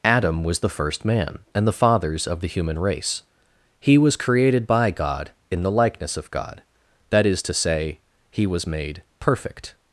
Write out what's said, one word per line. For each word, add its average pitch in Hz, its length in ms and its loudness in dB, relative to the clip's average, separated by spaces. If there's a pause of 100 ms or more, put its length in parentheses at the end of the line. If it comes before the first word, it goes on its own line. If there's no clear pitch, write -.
Adam 98 400 2
was 85 160 -2
the 101 100 -2
first - 360 -6
man, 110 340 -2 (140)
and 107 140 2
the 104 60 2
fathers 107 540 2
of 85 140 -4
the 90 60 -4
human 80 320 -2
race. - 440 -4 (560)
He 143 180 6
was 147 180 4
created 127 500 2
by 113 260 2
God, 73 400 -4 (200)
in 87 120 -2
the 95 80 0
likeness 113 460 0
of - 140 -10
God: - 320 -8 (460)
that 104 180 4
is 95 160 0
to 90 100 -6
say, 78 460 -2 (320)
he 104 160 0
was 87 200 -2
made 78 360 -6 (160)
"perfect." - 560 -4 (180)